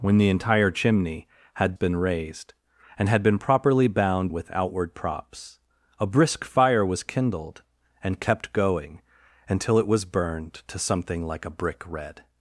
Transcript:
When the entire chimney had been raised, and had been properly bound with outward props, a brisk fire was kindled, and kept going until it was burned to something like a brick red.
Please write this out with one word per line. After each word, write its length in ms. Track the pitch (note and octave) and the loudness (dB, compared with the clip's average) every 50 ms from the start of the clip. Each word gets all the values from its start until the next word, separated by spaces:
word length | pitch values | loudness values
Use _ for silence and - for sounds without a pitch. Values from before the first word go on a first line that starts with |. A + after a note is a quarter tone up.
When 160 | - G2 G2+ | 4 4 6
the 120 | G#2 G2+ G2 | 6 6 4
entire 420 | F#2 F2+ - A2+ A2 G#2+ G#2 F#2+ | 2 2 2 2 4 4 4 2
chimney 560 | F2 - - A#2 A2 G2+ F2+ E2 D#2 D2+ - _ _ _ _ _ _ | 0 0 2 2 2 2 0 -2 -6 -10 -14 _ _ _ _ _ _
had 200 | - G2+ F#2+ | -2 -2 -2
been 220 | F#2 - F#2+ F2+ F2+ | 0 -2 -2 -2 0
raised, 580 | F2 F2+ F#2 F2 E2 D#2+ D#2 D#2 - - - _ _ _ _ _ _ _ - - - | 0 0 -2 -2 -2 -6 -8 -12 -16 -20 -20 _ _ _ _ _ _ _ -20 -4 -2
and 100 | G#2 G2+ | 0 2
had 140 | A2+ G#2+ | 2 4
been 160 | G2+ A2 G#2 G2 | 4 4 2 2
properly 480 | - - C3+ C3 - C#3+ C3+ C3 C3 | 2 2 0 2 4 2 4 4 4
bound 460 | A#2+ F#2+ - G2+ F#2+ F#2 F#2 F#2 F2+ | 2 2 2 2 2 2 0 -2 -2
with 180 | D#2+ E2+ - - | -4 -6 -8 -6
outward 420 | E2+ F#2 F#2 F2+ - F#2 F2 E2 _ | -4 -4 -4 -2 -2 -4 -4 -4 _
props, 680 | - - E2+ D2+ D#2 - _ - - - - - _ _ _ _ _ _ _ _ _ | -6 -4 -4 -4 -6 -10 _ -20 -20 -20 -20 -20 _ _ _ _ _ _ _ _ _
a 60 | G#2+ | -4
brisk 400 | G2 F#2+ C#3 D#3+ D3 - - - | 2 4 4 4 4 0 -8 -12
fire 400 | - - C3+ B2+ C3 B2 A2 G2+ | -2 2 4 4 4 4 2 2
was 180 | F#2 F2+ - - | 0 -2 -4 -6
kindled, 580 | - - C3+ C3 B2 G2 D#2+ D#2 D#2+ - - _ _ _ _ _ _ _ _ | -6 -4 -2 -2 0 -2 -4 -10 -12 -16 -20 _ _ _ _ _ _ _ _
and 160 | - F#2+ F#2+ | -6 -6 -4
kept 360 | - - - A2 A2 - - - | -2 -2 -2 -2 -2 -4 -4 -2
going 480 | G#2 G2 G2 F#2 D#2+ D2 D2 D#2+ - _ _ _ _ _ _ _ _ _ - | 0 2 2 0 -2 -4 -10 -18 -20 _ _ _ _ _ _ _ _ _ -2
until 280 | G2 F#2+ - - A2+ | -2 -2 0 2 2
it 80 | A2+ G#2+ | 2 2
was 200 | G2+ A2 A2 F#2+ | 2 0 0 0
burned 480 | F2 - F#2+ F2 E2+ D#2+ D#2+ D#2+ E2 - - _ | -2 -2 -2 -2 -2 -4 -8 -8 -12 -16 -20 _
to 100 | - - | -14 -10
something 480 | F#2+ - - G2 F2+ F2 - F2 E2+ E2+ | -8 -2 -2 -2 -2 -2 -4 -6 -6 -4
like 180 | D#2+ D#2+ D#2 - | -6 -8 -8 -10
a 60 | E2+ | -12
brick 340 | D#2+ - F2 E2+ D#2 _ - | -8 -4 -4 -4 -6 _ -14
red. 380 | F2+ E2 D#2 D2 D2 D2+ - - _ _ _ | -12 -10 -10 -10 -12 -16 -20 -20 _ _ _